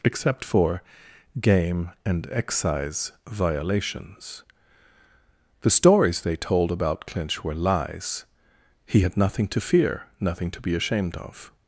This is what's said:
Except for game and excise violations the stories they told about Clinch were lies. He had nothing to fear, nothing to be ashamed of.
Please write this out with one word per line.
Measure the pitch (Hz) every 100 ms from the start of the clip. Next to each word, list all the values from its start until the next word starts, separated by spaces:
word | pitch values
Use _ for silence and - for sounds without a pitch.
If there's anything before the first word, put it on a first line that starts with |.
Except | 120 - 147 135
for | - 101 85 90 - - - - _ 123
game | 104 95 85 87 87 -
and | - 87 -
excise | - - - 92 73 71 76 - _ -
violations | 104 87 76 82 104 - - 73 - - - _ _ _ _ _ _ _ _ _ _ _ _
the | 117
stories | - 175 202 98 87
they | 87
told | 82 - 90 87
about | 87 82 78
Clinch | - - 78 -
were | 80
lies. | 78 90 92 73 82 - - - _ _ _ _ _
He | - 107
had | 90 101
nothing | 98 - 104
to | 113
fear, | - 180 107 - - _
nothing | 92 87 87
to | -
be | 90
ashamed | 85 - 113 90 -
of. | - - - _